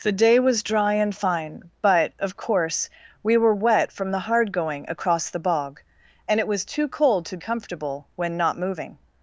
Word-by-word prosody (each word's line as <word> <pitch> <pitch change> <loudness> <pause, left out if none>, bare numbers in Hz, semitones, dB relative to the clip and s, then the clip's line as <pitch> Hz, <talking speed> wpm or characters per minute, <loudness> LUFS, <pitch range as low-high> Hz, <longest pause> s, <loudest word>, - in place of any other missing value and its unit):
The 210 - +2
day 225 +4 +6
was 255 -4 +3
dry 210 -1 +1
and 210 -1 0
fine, 170 -4 -3
but, 180 -6 +4
of 195 0 -4
course, 180 -8 -1 0.3
we 225 +2 +4
were 230 -1 +5
wet 220 +2 +2
from 195 -1 -5
the 195 - -1
hard 230 +2 +1
going 160 -6 -4
across 165 0 -1
the - - -5
bog, 155 -5 -2 0.5
and 215 0 +3
it 220 - 0
was 205 -2 -1
too 300 0 -2
cold 245 - +2
to 185 - -7
comfortable 165 -10 -6
when 170 -1 -3
not 170 0 0
moving. 185 -1 -6
195 Hz, 190 wpm, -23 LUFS, 170-220 Hz, 0.5 s, day